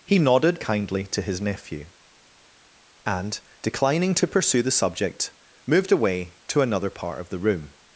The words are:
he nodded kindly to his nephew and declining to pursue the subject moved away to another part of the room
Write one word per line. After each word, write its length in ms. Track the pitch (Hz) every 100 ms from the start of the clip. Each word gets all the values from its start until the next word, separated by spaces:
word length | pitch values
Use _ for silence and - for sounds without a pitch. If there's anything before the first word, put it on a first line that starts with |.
he 140 | - 196
nodded 440 | 143 127 160 175
kindly 460 | - 104 101 95 95
to 120 | -
his 200 | 92 92
nephew 460 | 101 98 - 76 76 _ _ _ _ _ _ _ _ _ _ _
and 360 | - 95 101 - _ -
declining 520 | - - 135 160 185
to 120 | 185 175
pursue 360 | - 160 123
the 80 | 120
subject 640 | - 95 87 95 - - _ _ _
moved 260 | - 170 190
away 460 | 180 107 90 87 - -
to 120 | 147
another 300 | 127 101 98
part 280 | - 87 73
of 100 | 90
the 100 | 92
room 360 | 104 90 73 _ _